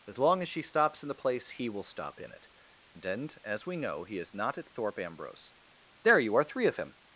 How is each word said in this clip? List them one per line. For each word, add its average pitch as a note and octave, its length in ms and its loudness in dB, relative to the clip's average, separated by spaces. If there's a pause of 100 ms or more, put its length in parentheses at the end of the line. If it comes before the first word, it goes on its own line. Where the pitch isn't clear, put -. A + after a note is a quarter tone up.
As G2+ 120 -10
long F3 220 4
as E3+ 80 -4
she E3 120 -6
stops D3+ 420 0
in D3 60 -8
the C#3 60 -4
place, B2+ 340 -2
he A#2+ 200 -4
will G2+ 140 -6
stop - 360 -8
in A#1+ 120 -12
it; - 180 -20 (540)
and G#2+ 400 -4
as G#2+ 220 -4
we F3+ 120 -4
know F2 260 -4
he G2 140 -6
is F2 160 -6
not G#2+ 240 -2
at E3+ 120 -12
Thorpe G#2+ 300 -4
Ambrose, D#2+ 540 -10 (500)
there A3 160 10
you A2 160 4
are C3+ 80 8
three A#3+ 220 0
of E3 120 4
him! C#2+ 180 -6 (200)